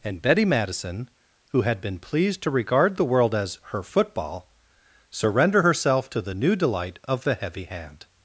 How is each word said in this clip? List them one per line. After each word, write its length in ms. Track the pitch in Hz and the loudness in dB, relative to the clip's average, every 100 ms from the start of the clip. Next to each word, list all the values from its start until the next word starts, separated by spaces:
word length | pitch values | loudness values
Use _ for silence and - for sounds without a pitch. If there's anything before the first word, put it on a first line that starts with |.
And 180 | 107 92 | -8 -4
Betty 240 | 123 175 | 2 2
Madison, 640 | 208 127 98 - 92 95 131 _ _ _ _ | 4 2 0 -6 -8 -8 -10 _ _ _ _
who 100 | 131 | 0
had 200 | 110 104 | 0 -2
been 180 | 101 92 | -6 -8
pleased 420 | - 151 196 190 | -4 0 0 -2
to 60 | - | -2
regard 460 | 135 107 127 185 | -2 2 2 2
the 100 | 185 | 2
world 300 | 147 127 117 | 2 4 4
as 240 | 104 98 - | 2 -4 -10
her 180 | - 104 | -8 -8
football, 680 | 90 190 208 - 78 90 _ _ _ _ _ _ _ | 0 0 0 -4 -8 -10 _ _ _ _ _ _ _
surrender 540 | - 110 104 170 196 | -2 0 2 4 4
herself 480 | 170 151 143 131 - | 2 2 0 0 -2
to 120 | 120 | -6
the 140 | 98 | -4
new 220 | 95 143 | -2 0
delight 440 | 208 151 95 90 - | 2 0 0 -6 -10
of 180 | - 127 | -6 -4
the 120 | 143 | -2
heavy 300 | 120 95 98 | -4 -6 -8
hand. 400 | 87 90 76 73 - _ | -10 -10 -12 -18 -20 _